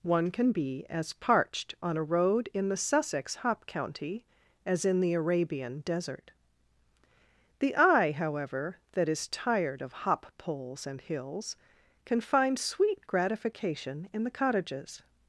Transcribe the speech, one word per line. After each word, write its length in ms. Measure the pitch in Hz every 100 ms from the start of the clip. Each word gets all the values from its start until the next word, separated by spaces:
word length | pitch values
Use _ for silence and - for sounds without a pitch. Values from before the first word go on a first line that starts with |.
One 280 | 175 170 175
can 200 | 202 247
be 360 | 202 135 131 -
as 240 | 165 156
parched 640 | - - 214 - - - -
on 140 | 175
a 80 | 160
road 460 | 156 170 180 220 226
in 160 | 196 196
the 60 | 190
Sussex 580 | - 294 302 143 - -
hop 300 | 247 220 -
county 580 | 170 127 - 151 214 _ _ _ _
as 220 | - 180 196
in 160 | 185
the 100 | 180
Arabian 680 | 170 160 175 165 143 123 139
desert. 500 | - 170 165 135 - _ _ _ _ _ _ _ _ _ _ _ _ _
The 180 | 277 -
eye, 360 | 349 294 160
however, 640 | 143 160 147 139 131 156 - _
that 180 | - 156
is 180 | 156 -
tired 540 | - - 226 151 135
of 100 | 131
hop 400 | - 196 165 - -
poles 480 | - 143 127 139 143
and 160 | 135
hills 540 | - 151 131 175 - - _ _ _ _ -
can 160 | 233
find 360 | - 277 269 262
sweet 480 | - - 415 392 -
gratification 1000 | 185 185 214 226 - 196 147 135 143 190
in 100 | 214
the 60 | 240
cottages. 720 | - 269 220 165 135 - - _ _